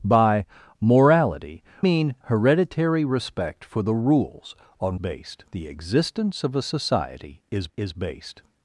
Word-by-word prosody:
By, 105 -1 +4 0.3
morality 120 - +4 0.2
mean 160 -7 +2
hereditary 155 +6 +2
respect 130 -4 -4
for 110 - -4
the 110 +2 -1
rules 125 +1 0 0.3
on 95 -1 -3
based 90 0 -9
the 80 - -10
existence 150 - -2
of 140 -2 -3
a 135 - -1
society 75 - -4
is 95 -4 -4
is 100 -4 -6
based. - - -10
120 Hz, 125 wpm, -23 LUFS, 95-155 Hz, 0.3 s, By